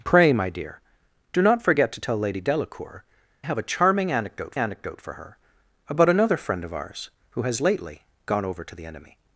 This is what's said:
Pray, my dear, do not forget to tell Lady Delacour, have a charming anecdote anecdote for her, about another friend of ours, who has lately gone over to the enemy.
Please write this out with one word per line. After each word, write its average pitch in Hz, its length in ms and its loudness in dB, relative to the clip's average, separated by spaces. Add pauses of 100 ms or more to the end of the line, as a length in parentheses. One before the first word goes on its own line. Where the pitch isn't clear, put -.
Pray, 175 300 6
my 98 160 0
dear, 80 320 -10 (500)
do 180 100 0
not 226 200 4
forget 147 300 4
to - 100 -14
tell 120 160 -2
Lady 101 240 -2
Delacour, 90 600 -4 (380)
have 139 180 -4
a 107 40 -4
charming 190 500 2
anecdote 104 460 -4
anecdote 98 420 -4
for - 140 -12
her, - 240 -16 (500)
about 165 220 4
another 202 280 2
friend 90 260 -4
of 82 100 -10
ours, - 360 -10 (200)
who - 140 -6
has 123 180 -4
lately 87 420 -2 (220)
gone 104 180 0
over 87 200 -6
to - 120 -14
the 85 100 -14
enemy. 80 320 -16 (180)